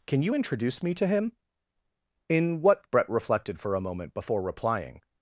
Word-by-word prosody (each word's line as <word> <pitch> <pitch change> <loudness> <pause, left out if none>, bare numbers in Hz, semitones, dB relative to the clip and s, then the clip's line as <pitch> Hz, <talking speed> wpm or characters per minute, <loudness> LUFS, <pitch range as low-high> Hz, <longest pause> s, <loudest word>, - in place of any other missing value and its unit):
"Can 140 -1 +2
you 225 - +1
introduce 130 - -1
me 175 0 -1
to 195 +3 +1
him?" 210 +4 +1 1.0
"In 165 0 +2
what?" 200 +3 +5
Brett - - +4
reflected - - -1
for 100 -2 -3
a 95 - 0
moment 90 -4 -7
before - - -2
replying. 110 - -3
160 Hz, 175 wpm, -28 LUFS, -, 1.0 s, what